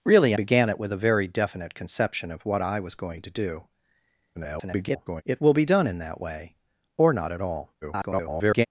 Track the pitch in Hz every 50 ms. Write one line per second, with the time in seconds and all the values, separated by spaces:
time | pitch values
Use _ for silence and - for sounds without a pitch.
0 | _ - 208 208 156 120 104 107 101 104 123 123 120 110 98 - 110 98 101 92
1 | 107 113 110 104 98 87 - 113 104 - - 92 87 82 - - 98 - - -
2 | 117 104 - - - 85 82 80 _ 107 101 101 92 92 101 107 92 87 - -
3 | 95 87 82 82 95 95 90 - 104 90 80 78 - _ _ _ _ _ _ _
4 | _ _ _ _ _ _ _ 85 80 82 76 76 - 95 90 101 95 143 139 -
5 | _ - 85 80 _ - 127 - 151 151 143 147 156 147 185 196 175 110 92 85
6 | 80 80 - - 87 80 78 78 80 82 _ _ _ _ _ _ _ _ _ -
7 | 160 165 143 101 80 82 87 87 98 90 82 76 71 _ _ _ 76 73 78 101
8 | 98 98 95 95 85 76 76 80 104 107 107 117 117 _